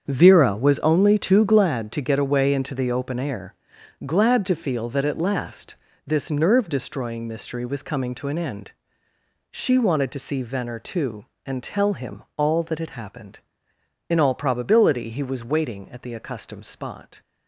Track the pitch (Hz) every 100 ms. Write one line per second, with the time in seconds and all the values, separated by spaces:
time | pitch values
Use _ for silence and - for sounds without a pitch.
0 | - 131 180 190 123 101 139 139 160 170
1 | 202 208 - 196 208 214 185 123 107 -
2 | 127 139 139 139 139 139 131 131 127 123
3 | 127 120 143 110 95 _ _ - - _
4 | 139 165 226 247 190 170 - 120 117 135
5 | 143 - 180 185 87 - - - _ _
6 | - 151 - 147 165 247 196 143 - 139
7 | 120 117 117 113 - 123 120 143 - 143
8 | 127 127 139 156 165 101 - _ _ _
9 | _ _ _ _ _ - - 254 220 151
10 | 131 139 - 139 120 131 120 117 - 180
11 | 135 107 - _ - 131 - 202 202 139
12 | 113 104 - - 147 160 160 160 165 123
13 | 104 - 101 - _ _ _ _ _ _
14 | _ 170 143 127 147 120 120 226 202 123
15 | 117 120 131 131 117 156 143 98 - 123
16 | 127 117 - 117 - 101 - - 131 -
17 | - - _ _